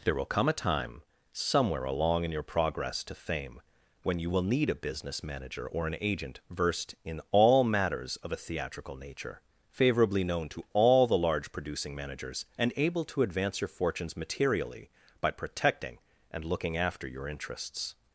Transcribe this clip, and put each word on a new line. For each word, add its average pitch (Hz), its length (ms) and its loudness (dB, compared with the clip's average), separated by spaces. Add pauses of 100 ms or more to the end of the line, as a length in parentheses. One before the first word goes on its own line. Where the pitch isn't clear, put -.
There 82 120 2
will 69 220 -2
come 120 120 2
a 156 40 0
time 62 500 -2 (280)
somewhere 95 520 0
along 80 400 2
in 82 80 -2
your 76 120 -4
progress 73 600 -2
to - 100 -10
fame 69 480 -6 (400)
when 90 160 0
you 85 140 -2
will 92 100 4
need 120 300 0
a 71 100 -6
business 71 420 -8
manager 67 440 -8
or 82 220 -2
an 80 120 -2
agent 82 400 -4 (100)
versed 87 540 0
in 82 160 -6 (140)
all 120 320 8
matters 90 580 0
of 82 80 -6
a 85 60 -2
theatrical 71 580 -8
nature, 67 460 -12 (280)
favorably 113 540 4
known 85 260 0
to - 220 -10
all 127 340 8
the 110 120 4
large 80 340 2
producing 73 460 -6
managers, 67 480 -8 (120)
and 120 200 2
able 165 260 0
to 139 200 0
advance 95 360 0
your 98 80 -2
fortunes 85 480 -2
materially 78 760 -2 (300)
by 78 120 2
protecting - 680 -2 (320)
and 80 140 -6
looking 85 320 -2
after 85 320 -2
your 67 220 -8
interests. - 680 -10 (180)